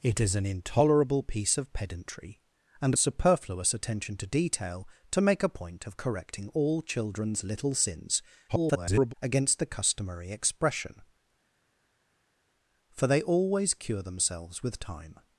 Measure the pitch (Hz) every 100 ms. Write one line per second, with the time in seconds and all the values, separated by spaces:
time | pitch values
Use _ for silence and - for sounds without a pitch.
0 | 127 107 107 101 98 92 - - 151 147
1 | 131 139 - 107 101 - 131 - 98 87
2 | - - 90 - _ _ _ - 135 127
3 | - - 180 180 - 90 87 117 - 107
4 | - 98 98 143 175 - 92 90 - -
5 | - - 202 190 190 - 85 87 113 -
6 | 131 95 - - 101 156 147 160 - 123
7 | 107 101 107 107 92 107 107 101 - 80
8 | - - - - _ 175 160 143 87 104
9 | 120 - 131 135 135 - 165 - - -
10 | 98 87 90 107 - - 156 - - -
11 | - _ _ _ _ _ _ _ _ _
12 | _ _ _ _ _ _ _ _ _ -
13 | 131 143 160 175 190 196 202 - - 104
14 | 92 92 - 87 85 87 123 - - 80
15 | 80 - _